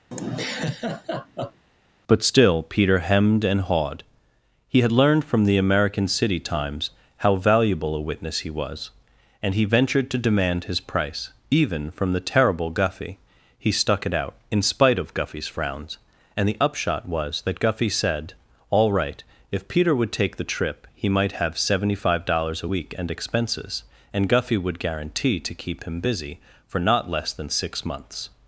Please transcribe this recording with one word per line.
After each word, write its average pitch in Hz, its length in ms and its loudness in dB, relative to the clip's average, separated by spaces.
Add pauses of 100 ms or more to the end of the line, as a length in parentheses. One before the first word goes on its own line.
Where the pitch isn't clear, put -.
(2000)
But 110 140 4
still 95 400 4
Peter 95 380 2
hemmed 104 440 4
and 98 180 2
hawed. 76 420 -2 (640)
He 127 140 4
had 117 100 2
learned 143 340 4
from 107 220 2
the 101 120 4
American 98 500 2
City 98 300 0
"Times" 76 520 -4 (280)
how 101 180 4
valuable 95 600 2
a 76 40 -2
witness 76 400 -6
he 82 100 -8
was, 76 400 -8 (520)
and 98 120 0
he 110 100 2
ventured 123 460 2
to 127 80 0
demand 98 480 2
his 90 160 -4
price, - 500 -6 (180)
even 90 400 2
from 92 220 -2
the 90 80 2
terrible 90 500 2
Guffey; 92 500 -4 (380)
he 107 140 0
stuck - 340 0
it 95 60 -2
out, 76 240 -4 (140)
in 104 120 2
spite 127 360 2
of 80 160 -8
Guffey's 76 340 -4
frowns, 73 480 -8 (400)
and 101 120 2
the 107 120 0
upshot - 480 -2
was 78 340 -4
that - 180 -4
Guffey 110 300 0
said, 78 440 -4 (380)
All 107 200 4
right, 76 300 -2 (300)
if - 160 -4
Peter 175 260 2
would 117 180 0
take - 260 -2
the 90 60 -4
trip - 520 -4
he - 120 -2
might 98 260 2
have - 220 -2
seventy 101 400 0
five 85 300 0
dollars 80 380 -2
a 85 40 -6
week 87 320 -4
and 87 140 -4
expenses, - 720 -6 (300)
and 98 160 0
Guffey 120 280 2
would 87 220 -2
guarantee 80 600 -2
to - 140 -10
keep - 280 -8
him 82 160 -6
busy 85 400 -6 (260)
for - 140 -4
not 98 320 0
less 78 220 -4
than 76 160 -10
six - 360 -6
months. - 440 -10 (180)